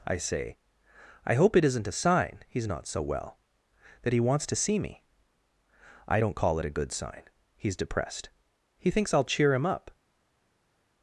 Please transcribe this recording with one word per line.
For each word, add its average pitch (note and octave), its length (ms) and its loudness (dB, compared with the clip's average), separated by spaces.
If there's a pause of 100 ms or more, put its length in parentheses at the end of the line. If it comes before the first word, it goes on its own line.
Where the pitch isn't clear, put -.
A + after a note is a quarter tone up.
'I F#2 100 -2
say, C#2 400 -6 (680)
I A2+ 100 2
hope E3+ 200 6
it F3 100 8
isn't B2 220 0
a - 40 -4
sign E3 560 0
he's A#2 200 -4
not F2+ 200 -6
so - 140 -4
well, C#2+ 360 -4 (640)
that A#2+ 120 0
he A#2+ 60 4
wants B2+ 280 2
to - 80 -2
see G#3 240 0
me. F2 240 -8 (1040)
I G#2+ 140 2
don't A2 160 0
call E2 240 2
it D#2+ 80 -2
a D#2 40 -4
good C#2+ 240 -4
sign. - 300 -10 (340)
He's G2 180 -4
depressed. - 540 -6 (480)
He F#3 120 0
thinks G#3 240 0
I'll C#3+ 100 4
cheer C#3+ 300 2
him B2+ 120 0
up.' - 240 -6 (1120)